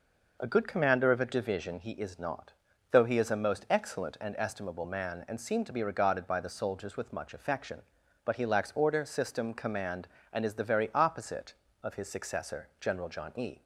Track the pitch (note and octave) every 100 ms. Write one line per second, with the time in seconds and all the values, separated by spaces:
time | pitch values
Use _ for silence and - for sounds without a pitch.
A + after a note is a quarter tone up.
0 | _ _ _ _ A#2+ A3+ A3+ F#3+ C#3+ B2+
1 | B2+ B2 B2+ B2+ A2+ F#2 F2 F2 A2 G#2+
2 | G2+ F2+ E2+ - - _ _ _ _ B2+
3 | A#2 A#2+ A2 G#2+ G#2+ G2 - G#3 - -
4 | E2 - G#2+ - G#2+ - G2 E2+ F2 F#2+
5 | F#2 F2 D#2+ A2+ - A3+ G#3 B2+ G#2 G2
6 | G2 F#2+ F2 F2+ F2 - G2+ F#2+ G2+ -
7 | A#2+ F2+ D2 - - C#3 - - _ _
8 | _ _ - A#2 A#2+ G#2 - - D3+ D3+
9 | C#3+ - B2 - A2+ A2+ A#2 G#2 F#2 F2+
10 | - - _ A2+ A2 G#2 A2 G#2+ A2 C#3+
11 | D#3+ C3+ - - - - _ _ A2 -
12 | G2 F#2+ - E2+ - D2 - _ - F#2
13 | E2+ D#2+ D#2 A#2 A2+ -